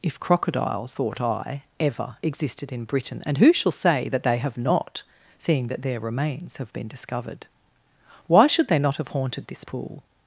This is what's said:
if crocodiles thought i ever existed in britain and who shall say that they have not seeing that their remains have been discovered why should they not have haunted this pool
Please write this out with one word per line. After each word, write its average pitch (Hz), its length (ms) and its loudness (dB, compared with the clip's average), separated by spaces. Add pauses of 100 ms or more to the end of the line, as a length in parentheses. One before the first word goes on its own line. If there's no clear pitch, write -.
if - 160 -6
crocodiles 123 760 0
thought 117 280 -4
i 120 440 -4 (160)
ever - 420 -4
existed 147 480 -4
in 120 140 -6
britain 123 400 -4
and 143 140 -2
who 294 160 8
shall - 180 2
say 143 380 2
that 127 140 -2
they 120 120 4
have 117 220 -4
not - 440 0 (360)
seeing 135 300 0
that 123 140 -6
their 127 180 -2
remains 147 580 -4
have 131 160 -8
been 117 140 -8
discovered - 580 -8 (800)
why 190 200 10
should 302 220 2
they 160 100 4
not 139 180 2
have 147 120 -4
haunted 131 400 -4
this - 160 -10
pool - 420 -10 (240)